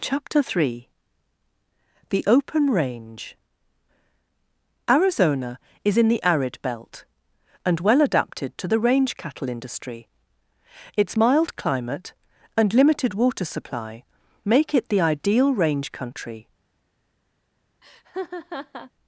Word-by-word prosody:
CHAPTER 290 +2 0
three 135 - -2 1.2
THE 195 - -1
OPEN 280 +6 +3
RANGE 120 - -4 1.5
Arizona 170 - +2 0.2
is 205 +2 +1
in 230 -1 +6
the 230 0 +1
arid 140 -8 +1
belt 120 -4 -8 0.6
and 170 -2 +1
well 225 +9 +5
adapted 295 - 0
to - - -6
the 225 0 +2
range 260 +3 +2
cattle 140 -5 -7
industry. 120 -1 -9 0.9
Its 205 +1 0
mild 270 +10 +3
climate 135 +5 -4 0.4
and 220 -2 +3
limited 270 -4 +4
water 240 -4 +1
supply 115 -7 -8 0.4
make 270 +9 +3
it 265 -5 +1
the 200 -2 +2
ideal 200 - +2
range 155 - 0
country. 120 -3 -10
190 Hz, 100 wpm, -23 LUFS, -, 1.5 s, in